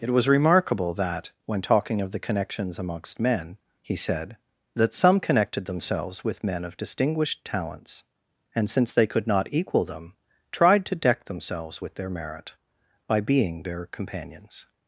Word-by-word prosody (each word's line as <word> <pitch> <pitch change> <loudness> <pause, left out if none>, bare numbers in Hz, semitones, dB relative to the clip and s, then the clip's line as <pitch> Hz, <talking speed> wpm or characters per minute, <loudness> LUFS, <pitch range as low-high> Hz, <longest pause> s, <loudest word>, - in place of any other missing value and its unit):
It 115 - -5
was 125 0 +3
remarkable 140 - +4
that, 85 -4 -3 0.2
when 105 -3 -3
talking 105 +2 +2
of 95 -1 -5
the 105 - -5
connections 100 -3 -4
amongst 85 -2 -3
men, 105 -7 -1 0.3
he - - -4
said, 85 +9 +1 0.4
that 115 -1 +2
some 185 +2 +7
connected 105 - +1
themselves 90 -3 0
with - - -4
men 90 -3 -3
of 85 0 -11
distinguished 155 - +1
talents, - - -4 0.5
and 110 -2 +1
since 120 +1 +2
they 115 - +6
could 105 +1 -2
not 100 +1 0
equal 165 +5 +1
them, 80 +4 -13 0.4
tried 190 +3 +5
to 190 - -2
deck 125 -7 +1
themselves 85 -3 -4
with - - -9
their 95 -1 -7
merit, 80 -3 -9 0.6
by 110 - +3
being 105 -8 +1
their 90 -1 -7
companions. - - -9
105 Hz, 160 wpm, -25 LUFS, 90-125 Hz, 0.6 s, some